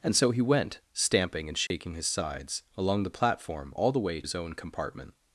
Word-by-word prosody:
And - - +2
so 125 -3 +8
he 125 +1 +1
went, 140 +3 +3
stamping 80 - +3
and 75 - -8
shaking 90 - -1
his 80 -1 -2
sides, - - -2
along 100 +1 +1
the 95 - -4
platform 80 - -1
all 125 - +3
the 135 - +2
way 85 -7 -2
his 75 +5 -4
own 85 -2 -5
compartment. - - -8
95 Hz, 200 wpm, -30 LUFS, 80-120 Hz, -, so